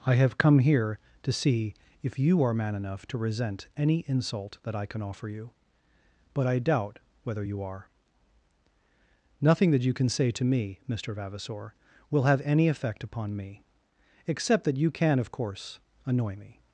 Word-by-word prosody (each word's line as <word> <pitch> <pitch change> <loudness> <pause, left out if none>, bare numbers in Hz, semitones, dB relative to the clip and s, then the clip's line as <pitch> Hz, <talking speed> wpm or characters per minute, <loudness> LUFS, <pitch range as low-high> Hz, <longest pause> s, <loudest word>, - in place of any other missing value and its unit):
"I 130 -2 +4
have 130 -1 +4
come 150 -2 +8
here 120 -7 +3 0.2
to 135 - -1
see 115 -6 +1 0.3
if 135 +1 -5
you 160 +5 +4
are 120 -4 +2
man 110 -2 -2
enough 100 -1 -7
to 130 - -5
resent 110 -3 -3
any 155 +3 +2
insult 115 -6 -3
that 110 -1 -6
I 100 -1 -5
can 110 +1 -7
offer 100 +2 -9
you; 110 +3 -11 0.8
but 135 -2 +1
I 125 0 +2
doubt 125 -6 0 0.3
whether 110 -4 -5
you 100 0 -6
are." 95 0 -10 1.5
"Nothing 165 +3 +6
that 135 -3 +4
you 130 0 +2
can 130 0 +1
say 125 +2 +2
to 125 - -3
me, 115 -7 0
Mister 115 -2 -5
Vavasor, 105 +2 -9 0.4
will 150 -1 +3
have 140 0 +5
any 155 +3 +5
effect 120 -8 -4
upon 105 -2 -7
me; 100 0 -12 0.6
except 210 +7 +2
that 145 -3 0
you 165 +3 +3
can, 150 -3 +3
of 120 - -6
course, 105 -6 -7 0.3
annoy 120 -6 0
me." 100 -8 -19
120 Hz, 175 wpm, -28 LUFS, 105-140 Hz, 1.5 s, come